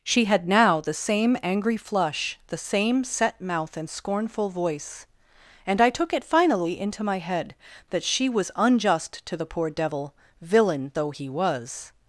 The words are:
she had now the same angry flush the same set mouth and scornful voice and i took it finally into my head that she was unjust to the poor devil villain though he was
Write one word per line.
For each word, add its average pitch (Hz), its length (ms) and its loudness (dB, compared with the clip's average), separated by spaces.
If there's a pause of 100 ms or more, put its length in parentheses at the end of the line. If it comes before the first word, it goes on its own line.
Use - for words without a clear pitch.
she 240 220 2
had 190 220 2
now 190 340 6
the 151 120 -4
same 220 500 0
angry 202 340 0
flush - 720 -2
the 170 100 -6
same 226 460 0
set - 360 -2
mouth 170 380 -6
and 160 120 -8
scornful 208 600 -4
voice 175 560 -4 (600)
and 190 140 0
i 240 100 8
took 330 240 -2
it 285 100 0
finally 214 560 2
into 202 240 -6
my 196 160 -2
head 170 360 -4 (360)
that 175 120 -2
she - 260 0
was 220 260 0
unjust 208 720 2
to 175 100 -6
the 160 80 -4
poor 160 240 -4
devil 151 440 -4 (280)
villain 165 540 2
though 147 160 -2
he 139 180 -10
was 135 640 -4 (180)